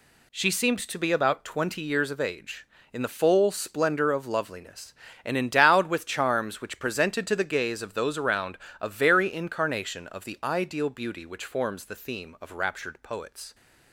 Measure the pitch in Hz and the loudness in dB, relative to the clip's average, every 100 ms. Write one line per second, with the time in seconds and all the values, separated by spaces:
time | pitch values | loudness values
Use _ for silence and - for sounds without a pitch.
0 | _ _ _ - 190 185 247 240 - 175 | _ _ _ -2 -2 2 0 0 -4 -4
1 | 165 170 135 143 - 156 170 180 151 143 | 0 4 4 2 -4 -2 -2 -4 0 0
2 | 139 139 127 87 - - - _ _ 123 | 0 -2 -4 -4 -14 -16 -18 _ _ -4
3 | 123 - 160 190 202 - - 147 156 147 | -4 4 6 6 4 0 -8 0 0 2
4 | 147 139 131 113 101 90 87 - - _ | 2 0 0 -2 -2 -12 -16 -18 -20 _
5 | - - - 131 127 139 147 180 170 165 | -20 -12 -4 -2 2 8 8 8 4 -2
6 | - - 131 117 110 - - - 123 117 | -2 0 2 2 -2 -8 -12 -4 -4 2
7 | 180 226 196 202 170 147 117 113 107 110 | 0 0 -2 -2 0 0 0 -4 -6 -2
8 | 131 151 135 101 92 - - - 107 101 | -2 0 0 0 -2 -10 -18 -10 -10 2
9 | 143 180 196 165 170 - 156 117 95 87 | 6 6 4 -4 -8 -2 -2 -2 -4 -10
10 | 87 95 113 - 123 170 180 156 147 123 | -10 -12 -12 -6 -4 -2 -2 -2 -4 -4
11 | 117 95 82 90 - 135 120 98 - 104 | -8 -8 -12 -12 -6 -2 -2 -4 -12 -14
12 | - 113 90 95 87 87 92 - 90 - | -10 -10 -12 -16 -14 -2 -2 -2 -12 -14
13 | - 110 82 - - _ _ _ _ | -10 -8 -8 -14 -18 _ _ _ _